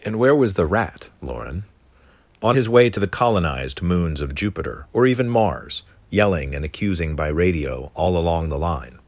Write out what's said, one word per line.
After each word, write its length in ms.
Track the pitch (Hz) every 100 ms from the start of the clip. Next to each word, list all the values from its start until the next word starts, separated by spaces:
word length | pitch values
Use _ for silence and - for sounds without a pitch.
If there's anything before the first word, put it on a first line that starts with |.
And 140 | 104 110
where 180 | 127
was 200 | 143 120
the 100 | 95
rat, 440 | 80 104 104 - - _
Lauren? 440 | 65 60 58 82 104 _ _ _ _ _ _ _
On 160 | 110
his 160 | 123 113
way 220 | 120 123
to 100 | 107
the 100 | 98
colonized 760 | - 120 104 82 65 65 -
moons 380 | 87 90 85 71
of 120 | 71
Jupiter, 540 | 71 104 - - - -
or 140 | 117
even 240 | 127 123 120
Mars, 540 | 117 104 69 - - - - _
yelling 460 | 98 101 87 69
and 100 | 71
accusing 500 | 78 - 104 87 80
by 120 | 76 76
radio 640 | 78 90 82 69 65 67
all 240 | - 90 87
along 320 | 85 82 82
the 100 | 71
line? 400 | 85 80 62 -